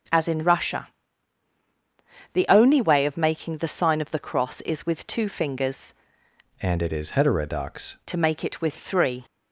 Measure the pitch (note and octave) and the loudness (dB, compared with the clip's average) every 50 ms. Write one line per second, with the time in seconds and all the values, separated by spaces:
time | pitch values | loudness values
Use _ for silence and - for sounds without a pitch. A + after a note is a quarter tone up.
0 | _ - - E3 D#3+ E3+ D#3+ D#3 D#3 F3 F3 F3 - - - - - _ _ _ | _ 2 0 0 2 0 -4 0 2 2 2 2 0 -6 -6 -8 -10 _ _ _
1 | _ _ _ _ _ _ _ _ _ _ _ _ _ _ _ _ _ _ _ _ | _ _ _ _ _ _ _ _ _ _ _ _ _ _ _ _ _ _ _ _
2 | _ _ - - - _ _ F3+ - - F3+ G#3+ A#3 C4 D4+ C#4+ G#3 E3 D3 C#3+ | _ _ -20 -20 -20 _ _ 0 4 6 6 8 8 8 6 4 6 4 4 4
3 | C#3 D3 - E3 D#3+ D#3+ D#3+ - - E3+ D#3+ D3+ - D#3 - - F3+ D#3+ D#3 D#3 | 4 0 0 0 0 0 0 -2 -4 -8 -4 -4 -2 -4 0 0 2 2 2 0
4 | D3+ - - D3 - - - C#3 B2 - - - - - D#3+ - - E3+ E3 - | -2 -4 -6 -8 -6 -2 -2 -2 -2 0 -4 -6 -4 -4 -4 -4 -2 -4 -4 -4
5 | - - - A#3 A3 G3+ - - E3 C#3+ C3+ C3 C3+ C3 C3+ - - - - _ | -4 -6 -4 -2 -2 -4 -2 -4 -4 -4 -2 -2 -4 -4 -2 -4 -6 -8 -10 _
6 | _ _ _ _ _ _ _ _ _ _ _ _ - F#2 F2 E2+ E2+ D#2+ D#2+ D2+ | _ _ _ _ _ _ _ _ _ _ _ _ -2 0 0 0 0 -2 -2 -4
7 | D2+ - - C3+ D3 D3 G#2 D#2+ D2+ C#2+ D2+ D2 C#2 C#2 _ - - - - _ | -6 -4 -2 0 2 2 2 0 -2 -2 -4 -6 -6 -6 _ -6 -6 -6 -6 _
8 | _ - - E3+ E3 D#3+ D#3+ - - - - - E3 D#3 - - - - F#3+ F#3 | _ -6 -2 0 0 0 0 -2 -6 -8 -6 -4 -4 -4 -4 -6 -10 -2 0 2
9 | D#3+ C3 B2 B2 B2 _ _ _ _ _ | 2 0 -2 -6 -12 _ _ _ _ _